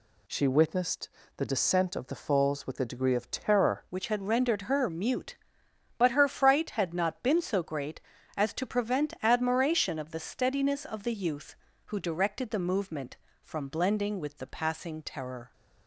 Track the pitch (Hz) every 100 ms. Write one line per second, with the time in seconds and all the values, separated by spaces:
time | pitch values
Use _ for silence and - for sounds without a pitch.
0 | _ _ _ - 139 135 160 185 175 -
1 | - - - - 123 135 - 185 185 -
2 | 127 139 - 143 139 139 - - 120 123
3 | 131 123 - - - 208 147 101 _ 185
4 | - 208 196 233 247 202 190 277 233 165
5 | 220 240 - - _ _ _ _ _ _
6 | 240 247 285 - 269 285 320 - 180 175
7 | 170 - 240 330 - 196 160 156 143 -
8 | - - _ - 214 - 254 247 220 262
9 | 294 - 220 240 247 247 269 339 - 156
10 | 156 - - - 254 277 277 285 - 214
11 | 220 214 175 147 - - _ _ - 208
12 | 170 160 202 - 240 208 175 190 196 151
13 | 127 - _ _ - 156 139 160 185 214
14 | 202 208 147 - 131 - 160 160 170 156
15 | - - 127 127 120 _ _ _